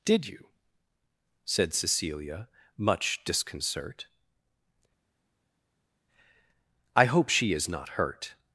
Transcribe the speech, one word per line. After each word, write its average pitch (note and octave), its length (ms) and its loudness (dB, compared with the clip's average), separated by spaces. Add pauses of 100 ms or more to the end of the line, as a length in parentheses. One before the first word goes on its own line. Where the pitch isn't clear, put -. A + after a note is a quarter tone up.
"Did G3 220 4
you?" - 220 -16 (960)
said E2 280 0
Cecilia, D2+ 760 -2 (280)
much - 460 0
disconcert, - 840 -6 (3000)
"I B2 100 8
hope C#3+ 240 2
she G#2+ 220 2
is D2+ 160 0
not D#2 220 -8
hurt?' - 460 -4 (200)